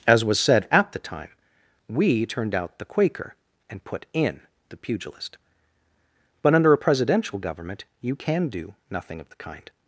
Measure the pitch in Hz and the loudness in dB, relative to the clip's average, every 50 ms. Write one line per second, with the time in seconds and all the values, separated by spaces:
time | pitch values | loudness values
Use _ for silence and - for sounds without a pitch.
0 | _ - 117 113 113 107 107 - - - 131 107 98 - 151 185 196 - - - | _ 6 4 4 4 0 -2 0 4 4 4 4 4 4 4 4 4 2 -8 -14
1 | - - - 78 76 - _ _ _ _ _ _ _ _ _ _ _ - 110 131 | -12 -12 -12 -12 -12 -14 _ _ _ _ _ _ _ _ _ _ _ -6 -2 0
2 | 202 196 127 110 110 107 - 131 113 107 98 92 90 85 _ - - _ - 208 | 2 2 2 0 -2 -4 -4 -6 -4 -2 -2 -4 -4 -6 _ -16 -16 _ 0 2
3 | 202 180 - - - - - _ _ _ _ _ _ _ 107 98 _ - 107 - | 2 2 0 -6 -14 -14 -14 _ _ _ _ _ _ _ -16 -16 _ -10 -10 -10
4 | - _ - 156 156 104 69 - _ _ _ _ _ _ - - - - 117 92 | -10 _ -2 -2 -2 -2 -2 -6 _ _ _ _ _ _ -20 -14 -6 -6 -6 -6
5 | - - - - - - - _ _ _ _ _ _ _ _ _ _ _ _ _ | -6 -12 -14 -14 -16 -16 -16 _ _ _ _ _ _ _ _ _ _ _ _ _
6 | _ _ _ _ _ _ _ _ - 151 151 165 160 156 147 139 - 165 143 131 | _ _ _ _ _ _ _ _ 2 4 4 6 6 6 4 6 4 0 2 2
7 | 123 113 170 220 214 - - 98 92 90 78 85 85 87 101 - - _ _ _ | 2 0 0 0 -2 -4 -10 -8 -8 -8 -8 -8 -10 -12 -12 -14 -16 _ _ _
8 | - 123 139 139 - - 156 175 180 139 98 87 80 87 - _ _ _ 98 90 | -6 -6 -6 -4 -4 -4 -2 -2 -2 -4 -6 -8 -10 -12 -16 _ _ _ -10 -10
9 | - - 82 82 73 _ - _ - 87 78 78 _ - _ _ _ | -8 -10 -14 -14 -14 _ -20 _ -16 -16 -16 -16 _ -20 _ _ _